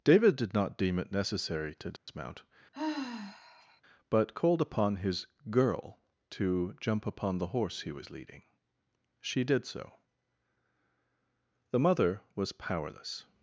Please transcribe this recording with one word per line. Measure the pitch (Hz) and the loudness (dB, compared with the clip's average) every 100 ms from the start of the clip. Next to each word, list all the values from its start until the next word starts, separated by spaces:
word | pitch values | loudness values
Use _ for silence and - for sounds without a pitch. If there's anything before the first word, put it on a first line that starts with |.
David | - 185 220 | 8 8 8
did | 135 107 | 4 0
not | 104 98 - | 2 0 2
deem | 95 90 | 2 2
it | - | 0
necessary | 98 98 104 - 82 76 | -2 -2 -4 -4 -4 -4
to | - 87 | -8 -10
dismount, | - - - 65 - - _ - 277 311 302 254 233 202 - - - _ _ _ _ _ | -10 -16 -12 -12 -12 -20 _ -20 -6 -4 -4 -6 -8 -12 -16 -20 -20 _ _ _ _ _
but | 110 110 | 0 0
called | - 170 170 | 0 2 2
upon | 151 - 104 98 | 0 2 0 2
his | 98 90 - _ 110 | -2 -2 -8 _ 0
"girl" | 117 131 85 - - _ _ _ | 2 4 0 -8 -20 _ _ _
to | - 95 90 87 - | -2 0 2 0 -2
jump | - 107 110 | -2 0 -2
upon | - 101 92 | -4 -2 -2
the | 87 | -2
horse | 120 98 - | -2 -2 -4
he | - | -8
was | 71 - | -10 -12
leading. | 73 - - _ _ _ _ _ _ _ _ | -14 -14 -20 _ _ _ _ _ _ _ _
She | - - | -4 -2
did | 127 131 | 2 0
so. | - - - - _ _ _ _ _ _ _ _ _ _ _ _ _ _ _ _ _ | 0 -12 -12 -18 _ _ _ _ _ _ _ _ _ _ _ _ _ _ _ _ _
The | 123 | 2
mother | 160 175 90 104 _ | 2 4 2 0 _
was | - 98 | -6 -6
powerless. | - - 87 76 - - - - _ | -6 -6 -4 -4 -10 -14 -14 -16 _